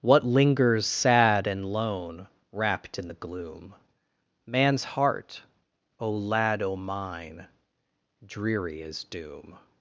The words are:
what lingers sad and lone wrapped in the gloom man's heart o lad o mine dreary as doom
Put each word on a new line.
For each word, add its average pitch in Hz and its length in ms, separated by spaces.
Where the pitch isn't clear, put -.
what 131 220
lingers 127 600
sad 113 580
and 98 180
lone 95 640
wrapped 101 460
in 85 140
the 85 60
gloom 85 600
man's 131 480
heart 127 480
o 113 80
lad 107 540
o 95 140
mine 92 720
dreary 101 600
as 80 200
doom 76 540